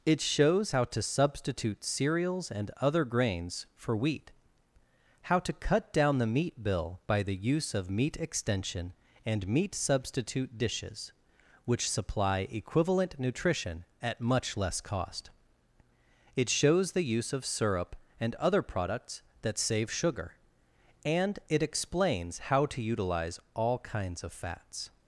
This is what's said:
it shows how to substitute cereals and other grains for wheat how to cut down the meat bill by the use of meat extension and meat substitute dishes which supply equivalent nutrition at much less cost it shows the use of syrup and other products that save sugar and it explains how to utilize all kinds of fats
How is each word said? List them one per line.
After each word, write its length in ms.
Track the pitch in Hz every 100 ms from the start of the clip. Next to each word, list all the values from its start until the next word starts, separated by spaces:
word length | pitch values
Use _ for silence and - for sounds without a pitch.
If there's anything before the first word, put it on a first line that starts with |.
it 140 | - 156
shows 520 | - - 147 185 208
how 160 | 135
to 180 | 120 113
substitute 800 | - - 143 - - 127 113 98
cereals 680 | - - 139 170 175 185 170
and 180 | 104 104 -
other 240 | 135 165
grains 640 | 135 120 123 87 87 - -
for 220 | _ - 110
wheat 340 | 147 139 - - _ _ _ _ _ _ _ _
how 180 | - 180
to 120 | -
cut 400 | - - 214 -
down 260 | 160 147 139
the 80 | 113
meat 360 | 120 175 -
bill 380 | 104 92 80 92 -
by 140 | 104
the 120 | 98
use 400 | 95 107 151 -
of 160 | 104 90
meat 260 | 98 143 -
extension 760 | 160 - - 98 - 92 87 - _ _
and 240 | - 107 92
meat 260 | 123 202
substitute 800 | - - 139 - - 113 135 131 110
dishes 560 | 113 - 95 107 - _ _ _ _ _
which 260 | - 120 -
supply 560 | - 101 - 98 95 95
equivalent 680 | 113 - 165 165 185 180 135
nutrition 680 | 127 - 180 - - 82 - _
at 200 | 117 -
much 360 | 117 127 - -
less 240 | 92 -
cost 480 | - 98 85 - - - _ _ _ _ _ _ _ _ _ -
it 120 | 117
shows 440 | - 143 170 190
the 100 | 185
use 300 | 147 113 -
of 120 | 139
syrup 520 | - - 107 92 90 - _ _
and 140 | 117 -
other 260 | 165 190
products 580 | - - 90 117 - - _ _
that 160 | 113 101
save 320 | - 110 113
sugar 420 | - 170 120 85 - _ _ _ _ _ _
and 360 | 147 165 196 196 -
it 120 | 151
explains 800 | 151 - - 175 190 98 87 -
how 260 | - 135
to 160 | 147 -
utilize 580 | 113 113 92 85 85 - _
all 240 | - 117 123
kinds 440 | - 107 92 87
of 100 | 82
fats 580 | - 87 82 _ - - _